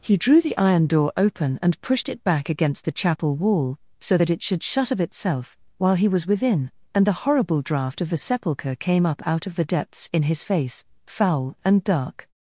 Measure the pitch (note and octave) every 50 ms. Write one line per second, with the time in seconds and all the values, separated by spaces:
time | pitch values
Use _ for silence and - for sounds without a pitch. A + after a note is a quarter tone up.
0 | _ - G#3 F3+ - A#3+ D4 E4 D#4+ D#4 - - G3 F#3+ F#3 E3+ D#3+ C#3+ D#3+ D#3
1 | D3 D3 - F3+ G3 G#3 _ - D#3 C3+ C3 - - F3 E3 _ - - C4 B3+
2 | - - - - _ F#3+ E3 D3 C#3+ - D#3 - E3 C#3+ C#3 - - D#3+ - -
3 | - F3+ D#3+ - - D3+ C#3+ D3 F3+ A3 G#3+ E3 C3+ B2+ C3+ _ - - - _
4 | - - F#3+ E3+ F3 D#3+ E3+ - - - F#3+ E3 - - - C4+ C4 - B3+ F#3+
5 | F3 - - - - G3 D3 B2+ B2+ - - _ - - _ _ F#3 F#3 F#3+ F3
6 | G3+ G#3 F#3 F3+ D#3+ F3 G#3 G3 B3 B3+ G#3+ D3+ C3 B2+ _ - - _ - G3+
7 | G3 G#3 F#3 - - C4+ D4 C#4 G3 - E3 D3 C#3 - D#3 C#3 C3 C3 - -
8 | E3+ D#3 E3+ D#3 - - B3 B3 - F3 C#3+ - - C3+ C3 - - F3+ F3+ F3+
9 | F3 E3+ D3 - - E3 E3 E3 - G3 E3+ - E3 - F#3 D3+ - _ - -
10 | - - - E3 D3 D3 E3 - - - G3+ E3+ C3+ B2+ - - - _ - -
11 | _ - - - G#3+ F#3 E3 C#3 B2+ C3+ - _ _ F#3+ G3+ G3 - - F3+ D3
12 | B2+ - - - - _ _ _